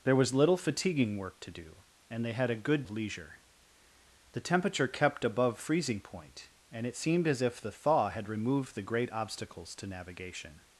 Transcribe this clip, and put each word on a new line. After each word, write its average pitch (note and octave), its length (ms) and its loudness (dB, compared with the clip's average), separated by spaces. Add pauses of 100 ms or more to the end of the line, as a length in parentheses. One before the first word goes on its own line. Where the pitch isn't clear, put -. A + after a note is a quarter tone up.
There C3 120 6
was B2+ 180 6
little D#3 240 6
fatiguing C#3+ 600 0
work F#2+ 240 -8
to - 100 -12
do, E2+ 240 -14 (340)
and A#2 160 -4
they A#2 80 -4
had B2 160 2
a A#2 60 2
good C#3 300 0
of B2+ 100 -10
leisure. G#2+ 480 -6 (960)
The D#3 80 -6
temperature F3+ 460 0
kept - 360 2
above A#2 340 2
freezing C#3 440 -2
point, - 480 -16 (240)
and A#2 120 -6
it A#2+ 120 -6
seemed E3 300 2
as C3 140 2
if B2 200 0
the G#2+ 100 -6
thaw C#3 380 2
had G2+ 180 -6
removed A#2+ 480 -2
the A2 60 -4
great A#2 320 -2
obstacles A2 640 -8
to - 120 -12
navigation. F2+ 760 -12 (180)